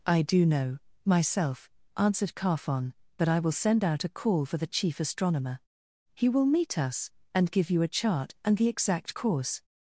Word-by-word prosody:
"I 170 -2 +4
do 180 +3 +4
know, 135 -4 +1 0.3
myself," 170 -5 +1 0.3
answered 205 -2 +1
Carfon, 140 -8 -2 0.2
"but 165 -2 +2
I 165 +1 +3
will 165 -1 0
send 215 +7 +2
out 155 -6 0
a 180 - -3
call 170 -6 0
for 150 +5 -4
the 160 - -4
chief 170 -2 -1
astronomer. 145 -5 -2 0.6
He 245 - +2
will 270 +2 +3
meet 315 - +2
us, 130 -4 -2 0.2
and 180 -2 +3
give 185 -2 +1
you 170 -2 +2
a 165 - +2
chart 180 -5 -1
and 210 0 +3
the 230 +2 +3
exact 195 -7 -1
course." 155 - -2
170 Hz, 185 wpm, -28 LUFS, 150-200 Hz, 0.6 s, I